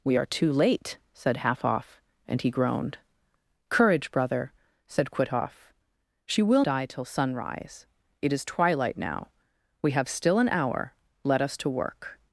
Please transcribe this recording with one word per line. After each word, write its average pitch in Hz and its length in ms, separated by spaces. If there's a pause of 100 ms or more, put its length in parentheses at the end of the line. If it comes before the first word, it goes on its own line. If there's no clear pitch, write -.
"We 127 140
are 127 120
too 156 260
late," 170 460 (140)
said 131 260
Halfoff, - 600 (260)
and 127 140
he 127 100
groaned. 127 480 (720)
"Courage, 196 420
brother," 127 420 (340)
said - 240
Kwitoff. - 640 (540)
"She - 160
will 262 220
die 135 240
till 127 180
sunrise. - 840 (360)
It 143 100
is 139 120
twilight 160 520
now. 85 320 (540)
We 147 100
have 135 160
still 175 300
an 247 120
hour. - 440 (300)
Let 135 180
us 139 160
to 147 120
work." - 500 (120)